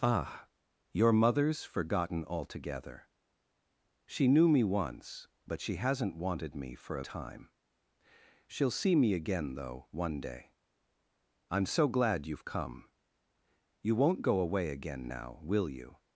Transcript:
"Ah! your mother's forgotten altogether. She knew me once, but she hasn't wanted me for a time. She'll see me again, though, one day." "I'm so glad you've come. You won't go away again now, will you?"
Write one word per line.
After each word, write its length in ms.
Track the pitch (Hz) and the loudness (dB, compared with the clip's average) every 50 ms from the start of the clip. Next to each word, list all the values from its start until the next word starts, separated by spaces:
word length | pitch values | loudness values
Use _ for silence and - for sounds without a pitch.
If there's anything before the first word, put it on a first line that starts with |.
| - | 2
"Ah! 440 | 123 120 95 69 - - - - _ _ _ _ _ _ _ _ _ | 2 2 2 -2 -4 -10 -14 -18 _ _ _ _ _ _ _ _ _
your 220 | _ - 113 113 110 | _ 4 6 6 6
mother's 500 | 110 113 117 113 143 143 151 156 - - | 6 6 4 4 2 0 0 -2 -4 -8
forgotten 640 | - - 98 82 80 101 92 87 - 87 82 80 | -6 -4 -4 -2 0 0 0 0 0 -2 -4 -4
altogether. 800 | - 87 82 73 - - 76 71 80 69 65 - 69 62 - - _ _ _ _ _ _ _ _ _ _ _ _ _ _ _ _ _ _ _ _ | -2 -4 -6 -6 -6 -10 -8 -8 -6 -6 -6 -8 -10 -16 -16 -20 _ _ _ _ _ _ _ _ _ _ _ _ _ _ _ _ _ _ _ _
She 200 | - - - 143 | -14 -2 2 4
knew 220 | 127 139 151 170 170 | 6 6 6 6 6
me 140 | 151 135 113 | 6 6 4
once, 640 | 95 95 104 85 65 60 55 - - - - - _ _ _ _ | 4 2 0 0 -2 -6 -10 -14 -14 -16 -16 -18 _ _ _ _
but 160 | - 82 76 | -8 -8 -6
she 140 | - - 95 | -4 -6 -4
hasn't 400 | 85 120 127 139 123 127 98 - | -2 -2 -2 -2 0 -2 -4 -4
wanted 400 | 82 85 92 90 73 80 73 73 | -4 -4 -4 -4 -4 -6 -6 -6
me 180 | 73 67 64 62 | -8 -8 -8 -10
for 240 | - - - 80 | -14 -10 -8 -8
a 60 | 69 | -8
time. 520 | 67 - - 85 69 60 55 - 55 _ _ _ _ _ _ _ _ _ _ _ _ _ _ _ _ _ _ _ _ | -8 -8 -10 -10 -10 -10 -12 -16 -18 _ _ _ _ _ _ _ _ _ _ _ _ _ _ _ _ _ _ _ _
She'll 240 | _ - - 143 127 | _ -2 0 0 0
see 260 | - - - 190 180 | 0 0 2 4 6
me 180 | 156 131 110 98 | 6 6 6 4
again, 420 | 85 82 92 95 87 78 69 65 | 2 0 -2 -2 -2 -2 -4 -4
though, 320 | 69 67 64 62 65 - _ | -6 -6 -8 -8 -10 -12 _
one 280 | - 80 87 82 78 71 | -4 -4 -2 -2 -2 -4
day." 320 | 65 64 60 62 - _ _ _ _ _ _ _ _ _ _ _ _ _ _ _ _ _ _ _ _ _ | -6 -8 -10 -10 -16 _ _ _ _ _ _ _ _ _ _ _ _ _ _ _ _ _ _ _ _ _
"I'm 160 | 87 98 98 | 0 0 0
so 200 | - - - 151 | 0 2 2 2
glad 400 | 135 110 127 123 113 98 80 71 | 2 4 2 2 2 0 -2 -2
you've 180 | 78 76 - - | -6 -8 -8 -8
come. 460 | - - 95 76 64 62 60 - _ _ _ _ _ _ _ _ _ _ _ _ _ _ _ _ _ _ _ | -6 -4 -4 -4 -4 -8 -14 -16 _ _ _ _ _ _ _ _ _ _ _ _ _ _ _ _ _ _ _
You 140 | - 107 113 | -2 0 2
won't 280 | 107 135 165 185 156 | 4 4 2 2 2
go 180 | - 139 107 95 | 0 2 2 2
away 300 | 90 82 92 98 90 78 | 2 0 0 -2 -2 -2
again 360 | 71 69 69 80 69 65 64 | -4 -6 -6 -8 -8 -6 -6
now, 320 | 60 62 60 57 62 60 71 | -8 -8 -8 -10 -12 -14 -12
will 280 | 80 80 101 104 95 76 | -4 0 0 0 0 -2
you?" 280 | 67 64 60 60 - _ _ _ _ | -6 -10 -12 -16 -18 _ _ _ _